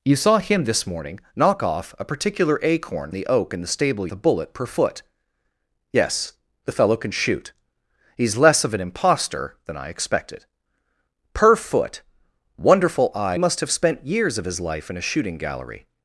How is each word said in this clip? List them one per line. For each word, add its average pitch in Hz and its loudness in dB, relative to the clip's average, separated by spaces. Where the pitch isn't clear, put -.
You 139 4
saw 214 4
him 190 0
this 110 -2
morning 80 -8
knock 170 2
off 85 -2
a - -6
particular 156 -2
acorn 113 -2
the 95 -6
oak 110 2
in 87 -6
the 87 -8
stable 110 -2
a 98 -12
bullet 104 2
per 127 -6
foot" - -2
Yes - 0
the 131 -6
fellow 110 4
can 110 -8
shoot; - -4
he's 113 0
less 151 6
of 113 -2
an 101 -2
impostor - -2
than 78 -10
I 69 -12
expected - -6
per 220 6
foot - -2
"Wonderful 170 4
eye 98 -2
must 175 0
have 147 -6
spent - -2
years 180 -2
of 92 -6
his 90 -6
life 78 -6
in 90 -8
a 90 -8
shooting 90 -4
gallery. 64 -8